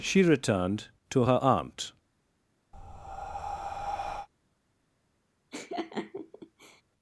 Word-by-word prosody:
She 195 - +6
returned 110 - +3 0.2
to 130 -3 +4
her 125 +1 +5
aunt. 130 0 +2
130 Hz, 45 wpm, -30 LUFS, 105-140 Hz, 0.2 s, She